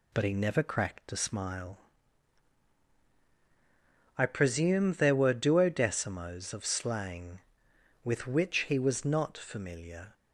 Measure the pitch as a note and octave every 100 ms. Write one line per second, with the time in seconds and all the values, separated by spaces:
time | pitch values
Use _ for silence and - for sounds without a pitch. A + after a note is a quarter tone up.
0 | _ - G2+ G2 G#2 D#3 D3+ - F#2+ -
1 | - G2+ - G#2 F#2 F#2 F2+ G2 _ _
2 | _ _ _ _ _ _ _ _ _ _
3 | _ _ _ _ _ _ _ _ _ _
4 | _ - - - C#3 A#2+ E3 F#3+ G3 E3+
5 | D3 C3+ C3+ B2 C#3+ E3 F3+ D3+ A2+ -
6 | - F#2 F2 F2+ F#2 G#2+ - - B2 A2
7 | F#2+ F2 F2 F2+ _ _ _ _ _ _
8 | A#2+ A#2+ B2+ C#3 F3+ - - C#3 C3 B2
9 | C#3+ D#3 D3+ - - A2 F#2 E2+ E2+ E2+
10 | F#2+ _ _